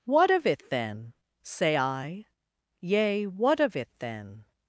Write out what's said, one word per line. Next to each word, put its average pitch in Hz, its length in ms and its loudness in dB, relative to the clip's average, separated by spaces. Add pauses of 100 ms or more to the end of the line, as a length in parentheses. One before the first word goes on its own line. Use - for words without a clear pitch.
What 320 260 6
of 370 160 2
it 156 240 0
then, 113 420 -4 (300)
say 156 340 0
I! 135 480 -2 (560)
yea, 208 460 0
what 233 340 0
of 269 160 0
it 123 220 -4
then! 107 480 -10 (220)